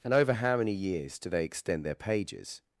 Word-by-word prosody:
And 125 0 0
over 140 -1 +7
how 125 +1 +3
many 110 -2 +1
years 95 -8 -3
do - - -7
they 85 - +1
extend 75 -1 -3
their 75 - -2
pages? 105 -3 -4
105 Hz, 215 wpm, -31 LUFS, 85-125 Hz, -, over